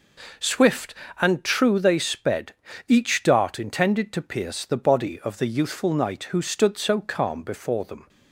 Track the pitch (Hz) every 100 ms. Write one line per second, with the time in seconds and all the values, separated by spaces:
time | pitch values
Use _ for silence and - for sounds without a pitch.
0 | _ - - - - - 254 - - -
1 | - - 180 175 - - 254 196 190 170
2 | - - - 90 - _ - - - 240
3 | 233 - - 120 95 - 110 - 185 208
4 | 208 - - - 85 - - 131 - 135
5 | 110 85 113 104 120 117 151 - 185 151
6 | 113 98 - 180 - - 208 208 - 208
7 | - - 113 80 82 107 - 113 92 87
8 | - _ _